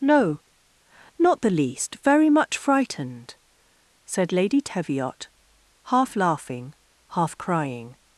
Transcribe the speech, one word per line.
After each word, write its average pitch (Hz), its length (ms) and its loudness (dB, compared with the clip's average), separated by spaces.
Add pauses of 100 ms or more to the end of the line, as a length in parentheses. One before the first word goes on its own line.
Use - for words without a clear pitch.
No, 269 380 4 (800)
not 339 240 4
the 226 80 2
least, 143 520 -2
very 302 260 4
much 294 280 2
frightened," 135 800 -4 (680)
said 185 280 -4
Lady 202 280 2
Teviot, 139 680 -6 (580)
half 254 280 0
laughing, 147 580 -2 (360)
half - 280 -2
crying. 131 600 -6 (200)